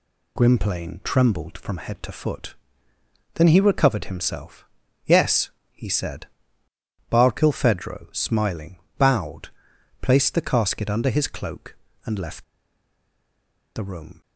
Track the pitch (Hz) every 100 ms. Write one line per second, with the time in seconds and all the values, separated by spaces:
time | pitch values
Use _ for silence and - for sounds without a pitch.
0 | _ _ _ - 120 123 104 87 85 82
1 | - 131 127 90 80 - - 90 - -
2 | - - 113 82 - - _ _ _ _
3 | _ _ _ - 170 175 196 190 135 104
4 | - 92 - 76 71 - _ _ _ _
5 | - 175 - - - _ _ _ 104 -
6 | 85 73 - _ _ _ _ _ _ _
7 | _ 120 123 - 156 - 123 95 - -
8 | - - - 110 104 85 80 95 _ _
9 | 135 120 78 78 - _ _ _ _ _
10 | - 135 - 170 - 123 107 - 104 107
11 | 127 113 143 - 87 85 - - _ _
12 | - 104 82 - _ _ _ _ _ _
13 | _ _ _ _ _ _ _ - 98 87
14 | 76 - _